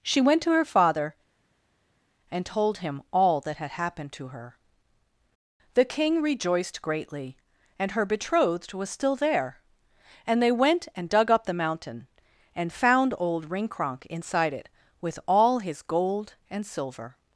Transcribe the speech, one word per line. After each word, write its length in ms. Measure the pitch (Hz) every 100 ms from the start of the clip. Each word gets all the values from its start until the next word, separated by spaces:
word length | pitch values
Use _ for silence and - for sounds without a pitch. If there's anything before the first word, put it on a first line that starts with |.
She 180 | - 285
went 200 | 262 320
to 80 | 339
her 140 | 330
father, 500 | 311 196 175 156 147 _ _ _ _ _ _ _ _ _ _ _ _
and 160 | 175 175
told 320 | 220 214 208
him 240 | 170 139 -
all 280 | 185 190 151
that 160 | 156 147
had 140 | 147
happened 400 | - 175 170 143
to 140 | - 131
her. 300 | 131 120 _ _ _ _ _ _ _ _ _ _ _ _
The 100 | - 247
King 360 | - 311 330
rejoiced 600 | 302 262 180 180 180 -
greatly, 560 | 160 156 - 147 131 - _ _ _ -
and 140 | 196
her 140 | 202 196
betrothed 680 | 214 - 339 220 170 -
was 160 | 190 196
still 260 | - 269 277
there, 460 | 294 247 131 - _ _ _ _ _ - -
and 160 | 233
they 100 | 240
went 360 | 240 277 339 - -
and 140 | 170
dug 200 | 208 220
up 160 | 226 -
the 80 |
mountain, 540 | 175 160 160 - 117 - _ _ _ _
and 180 | - 170
found 420 | - 247 254 262 -
Old 320 | 175 165 156
Rinkrank 560 | 185 220 - 147 127 -
inside 480 | 165 - 180 160
it 160 | 131 - _ _ _
with 180 | 170 - -
all 320 | 196 226 254
his 220 | 185 143
gold 540 | - 165 185 202 214 _ _
and 160 | 202 202
silver. 500 | - 135 123 117 _ _